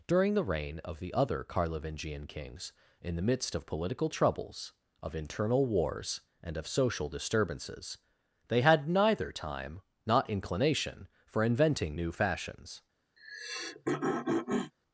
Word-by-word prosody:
During 185 +4 +5
the 205 -2 +3
reign 75 - -3
of 85 0 -10
the 90 -1 -8
other - - +1
Carlovingian 80 -3 -4
kings, - - -10 0.3
in 85 -1 -5
the 85 - -3
midst 125 +5 +1
of - - -5
political 90 - -2
troubles, 155 - 0 0.3
of - - -8
internal 105 - +1
wars, 110 -6 -1 0.2
and 85 -1 -8
of 80 - -6
social 125 - +1
disturbances, - - -2 0.5
they 120 +2 +4
had 160 +1 +7
neither 200 +4 +4
time 75 +4 -7 0.2
not - - +4
inclination 100 -3 0 0.2
for 110 - +1
inventing 120 - +3
new 85 0 -3
fashions. - - -3
90 Hz, 125 wpm, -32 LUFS, -, 0.5 s, had